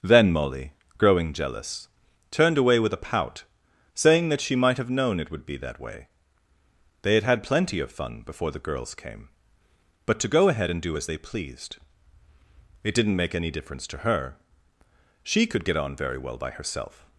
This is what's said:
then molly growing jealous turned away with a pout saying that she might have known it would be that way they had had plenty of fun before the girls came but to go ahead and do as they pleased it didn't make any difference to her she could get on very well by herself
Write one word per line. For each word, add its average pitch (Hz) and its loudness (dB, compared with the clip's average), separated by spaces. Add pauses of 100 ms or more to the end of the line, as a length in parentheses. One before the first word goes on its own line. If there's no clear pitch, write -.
then 107 8
molly 69 -2 (260)
growing 90 4
jealous 67 -8 (440)
turned 160 4
away 123 6
with 110 2
a - -8
pout - -4 (500)
saying 165 4
that 147 -2
she - -2
might 127 4
have 123 -6
known 127 0
it 76 -6
would 78 -12
be 71 -8
that 62 -12
way 57 -14 (960)
they 101 2
had 107 4
had 120 2
plenty 151 0
of 67 -4
fun 58 -10
before - -6
the 73 -10
girls 65 -8
came 53 -16 (800)
but 110 -2
to 113 -2
go 170 4
ahead 104 0
and 85 -2
do 80 -4
as 71 -6
they 80 -6
pleased - -10 (1040)
it 107 -4
didn't 107 4
make 90 -2
any 85 -2
difference 71 -10
to 76 -12
her 73 -2 (880)
she 226 2
could 98 -2
get 85 2
on 69 -2
very 65 -4
well 64 -10
by 64 -8
herself - -10 (140)